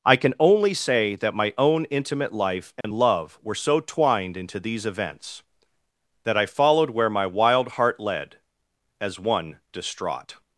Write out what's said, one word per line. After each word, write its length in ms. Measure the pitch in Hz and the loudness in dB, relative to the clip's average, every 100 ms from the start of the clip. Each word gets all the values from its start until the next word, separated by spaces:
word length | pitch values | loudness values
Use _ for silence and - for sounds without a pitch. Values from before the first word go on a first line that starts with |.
I 120 | - | 6
can 180 | 131 135 - | 4 4 4
only 340 | 160 208 208 | 4 4 2
say 420 | 190 - 123 107 101 | -2 0 0 0 -2
that 180 | 107 | -4
my 180 | 101 107 - | -2 -2 2
own 260 | 143 160 | 2 2
intimate 480 | 160 143 139 143 143 | -2 -6 -4 -6 -6
life 400 | 107 95 92 - - | -2 -2 -4 -10 -12
and 160 | 107 | -8
love 440 | 107 123 92 78 - | 0 2 2 -4 -14
were 120 | 107 | -8
so 260 | 104 - 151 | -4 0 0
twined 560 | 156 - 147 110 92 90 | 0 0 2 2 -2 -10
into 240 | 90 98 | -10 -8
these 260 | 107 113 107 | -6 -6 -6
events 560 | 95 90 - - - _ _ _ _ _ _ _ _ | -4 -6 -8 -16 -18 _ _ _ _ _ _ _ _
that 140 | 113 107 | -2 0
I 100 | 101 | 0
followed 440 | - 143 156 151 | 2 4 4 2
where 200 | 113 113 | 0 0
my 160 | 104 98 | 0 -2
wild 420 | 92 113 127 120 | 2 4 4 0
heart 300 | - 120 - | 0 0 0
led, 380 | 104 82 71 - _ _ _ _ _ _ | -4 -6 -8 -18 _ _ _ _ _ _
as 180 | 101 92 | -8 -4
one 380 | 104 101 80 71 _ | 0 0 -2 -16 _
distraught. 640 | 92 - - 90 65 - - _ | -12 -10 -8 -6 -6 -10 -20 _